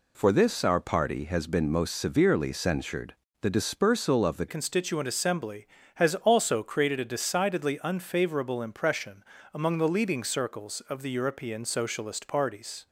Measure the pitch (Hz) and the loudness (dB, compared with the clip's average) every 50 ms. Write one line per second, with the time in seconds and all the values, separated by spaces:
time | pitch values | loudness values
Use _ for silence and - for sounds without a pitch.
0 | _ _ _ - - 101 98 151 226 233 - - - 98 87 87 - - - 85 | _ _ _ 4 4 6 6 6 4 4 2 0 2 2 2 2 2 0 0 0
1 | 76 67 65 65 73 78 90 87 78 82 87 87 78 73 76 85 85 - - - | 2 0 -2 -4 -4 -2 -2 -2 0 2 2 2 2 4 2 2 0 0 -2 -4
2 | - 90 71 147 175 196 156 87 73 67 67 - - 92 80 67 65 - - 67 | -4 0 2 4 4 4 4 2 0 -2 -4 -2 0 0 0 0 -2 -6 -8 -8
3 | 58 - - _ _ _ _ _ - 104 90 107 - - - _ 196 214 240 220 | -10 -10 -16 _ _ _ _ _ -2 0 0 2 0 0 -2 _ 2 2 2 2
4 | - - 139 120 101 85 78 - 85 - - 160 - - - 185 180 - 180 156 | 2 2 2 2 2 0 0 -2 -6 -6 -6 -8 -8 -4 -4 -4 -2 -2 -4 -4
5 | 139 127 - - - 180 175 170 127 107 104 104 107 _ - - - - _ - | -4 -4 -4 -2 0 0 0 -2 -4 -8 -10 -12 -16 _ -20 -20 -20 -20 _ 2
6 | 170 156 170 190 - 214 233 226 - - 135 110 107 - - 156 147 143 139 127 | 4 4 4 4 4 6 6 6 4 2 0 0 0 -2 0 2 2 2 2 -2
7 | 127 113 123 113 - - - 175 190 202 180 165 143 147 139 147 - 160 185 185 | -4 -4 -4 -4 -4 -2 0 0 0 0 0 0 -2 -2 -4 -2 -4 -4 -4 -4
8 | 180 - - 175 180 170 156 143 131 123 127 120 117 110 110 - - 160 143 - | -4 -2 0 0 0 2 0 -2 -2 -2 -2 -4 -4 -6 -6 0 0 0 0 0
9 | - 107 98 - _ - - - - - - 151 156 165 170 160 160 156 170 208 | -6 -10 -14 -20 _ -20 -20 -20 -20 -14 -6 -2 0 0 2 2 2 2 2 2
10 | 233 190 156 123 110 - - 143 127 113 - 107 104 104 - - - - 143 131 | 0 0 -2 -4 -4 -4 -2 -2 -2 -4 -6 -10 -12 -10 -12 -12 -8 -8 -10 -6
11 | 135 139 127 123 127 139 135 - 139 117 110 110 117 - - 123 117 113 - - | -6 -4 -2 0 -2 -2 -4 -4 -8 -8 -6 -6 -6 -2 -2 -2 -2 -2 -4 -6
12 | 110 107 98 - - - - 147 143 123 104 101 110 - - - - _ | -6 -6 -8 -10 -8 -2 0 0 0 0 -2 -8 -14 -14 -14 -14 -16 _